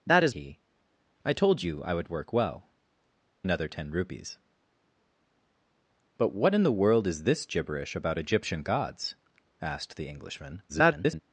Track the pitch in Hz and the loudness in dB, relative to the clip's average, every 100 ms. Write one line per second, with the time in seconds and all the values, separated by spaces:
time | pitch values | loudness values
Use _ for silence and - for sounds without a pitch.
0 | - 180 160 92 69 - _ _ _ _ | 6 6 6 0 -12 -16 _ _ _ _
1 | _ _ - 143 196 180 87 76 - 85 | _ _ -4 2 2 2 0 -4 -2 -4
2 | 82 82 - 117 101 - _ _ _ _ | -2 -6 -2 0 0 -4 _ _ _ _
3 | _ _ _ _ 92 85 78 - 76 80 | _ _ _ _ -2 0 -2 -6 -4 -4
4 | 90 65 - - _ _ _ _ _ _ | -4 -8 -14 -18 _ _ _ _ _ _
5 | _ _ _ _ _ _ _ _ _ _ | _ _ _ _ _ _ _ _ _ _
6 | _ - 117 98 160 208 180 104 101 113 | _ 0 0 4 2 4 4 4 6 6
7 | 98 76 85 156 - 85 76 76 76 90 | 2 0 0 0 -2 -4 -4 -6 -6 -4
8 | 82 82 76 107 - 80 73 123 85 - | -2 -2 0 0 0 -6 -2 -2 -2 -8
9 | - - _ _ _ _ 80 71 - - | -12 -12 _ _ _ _ -8 -8 -10 -10
10 | 71 73 - - 73 90 _ - 165 147 | -10 -10 -14 -14 -14 -16 _ 2 2 4
11 | 156 160 _ | -2 -2 _